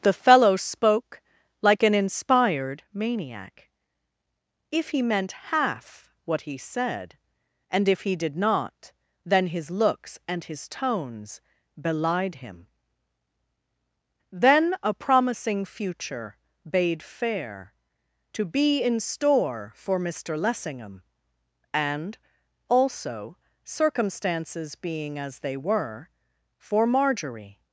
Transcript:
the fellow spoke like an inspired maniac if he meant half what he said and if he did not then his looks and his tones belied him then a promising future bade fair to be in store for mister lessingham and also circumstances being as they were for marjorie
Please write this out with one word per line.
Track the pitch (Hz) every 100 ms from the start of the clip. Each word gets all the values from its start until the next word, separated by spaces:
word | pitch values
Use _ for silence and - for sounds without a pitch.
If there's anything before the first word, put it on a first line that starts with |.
the | 202
fellow | 185 - 254 226
spoke | 190 - - 220 214 _ - _ _ _ _
like | 208 208
an | 220
inspired | 208 196 - - 254 240 143 131 143 _
maniac | 202 226 233 139 110 95 _ _ _ _ _ _ _ _ _ _ _ _
if | 320 -
he | 285
meant | 240 202 190 - -
half | 311 247 117 - - _ _
what | - 156
he | - 135
said | - 247 247 113 90 _ _ _ _ _ _
and | 190 196
if | 185
he | 208
did | 180 165 147
not | 214 190 117 _ - _ _ _
then | 170 190 185
his | 165 139
looks | 95 214 127 - - -
and | 175
his | - 151 -
tones | - 262 214 131 113 107 - _ _ _ -
belied | 160 156 165 175 190
him | 147 120 87 87 _ _ _ _ _ _ _ _ _ _ _ _ _ _ _ _
then | 180 247 294 330 370
a | 214
promising | 208 - 262 254 240 233 202
future | 196 - 196 175 - 123 110 - _ _ 160
bade | 185 175 165
fair | - - 233 208 120 101 95 _ _ _ _ _ _
to | -
be | 185 269 294 285
in | 240 226
store | - - 294 277 196 117 104
for | - - 185
mister | 175 160 - 156
lessingham | 202 240 170 131 107 95 _ _ _ _ _ _ _
and | 151 147 147 170 226 _ _ _ _ _
also | 247 269 - 143 113 107 175 _ _
circumstances | - - 311 - 208 - 190 170 160 170 156 -
being | 175 160 147 147
as | 143 131
they | 143 135
were | 151 214 131 110 165 _ _ _ _ _
for | - 208 233
marjorie | 254 277 247 143 113 101 101 _